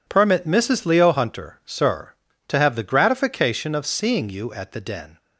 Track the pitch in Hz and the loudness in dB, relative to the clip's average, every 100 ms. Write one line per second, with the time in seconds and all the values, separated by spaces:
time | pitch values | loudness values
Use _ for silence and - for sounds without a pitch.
0 | _ 190 208 180 160 196 - 254 170 170 | _ 2 4 2 2 0 0 -2 2 4
1 | 175 135 113 - 78 _ - - 127 78 | 4 4 -2 -6 -16 _ -18 0 0 0
2 | - _ _ _ - 143 147 117 104 135 | -10 _ _ _ -4 0 2 0 0 2
3 | 196 254 262 - 131 110 156 151 143 - | 4 2 -4 0 -2 0 -4 -6 -4 -4
4 | 220 233 107 95 117 101 95 117 101 95 | -2 -2 -4 -8 -8 -10 -10 -10 -8 -10
5 | 78 82 _ | -12 -20 _